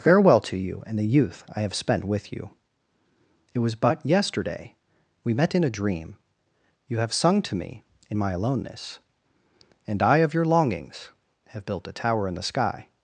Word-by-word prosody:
Farewell 180 - +8
to 95 - -6
you 95 -1 -6
and 110 0 -5
the 105 - 0
youth 130 +3 +2
I 105 - -3
have 105 -2 -3
spent - - 0
with 105 +1 -4
you. - - -10 1.0
It - - -2
was 115 -1 0
but 150 +7 +1
yesterday 195 +8 -1 0.5
we 115 -1 0
met 170 - +1
in 180 -2 +3
a 150 - +2
dream. 100 -4 -5 0.7
You 115 - -4
have 115 0 -2
sung 190 +5 +4
to 105 - -5
me 85 - -9 0.3
in 105 - -4
my 100 -2 -1
aloneness, 100 +5 -5 0.9
and 105 -2 -4
I 140 - +6
of 160 -1 +3
your 165 0 +2
longings 125 - 0 0.4
have - - -13
built - - -6
a - - -11
tower 110 -5 -1
in 85 - -6
the - - -9
sky. - - -2
115 Hz, 185 wpm, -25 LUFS, 100-160 Hz, 1.0 s, Farewell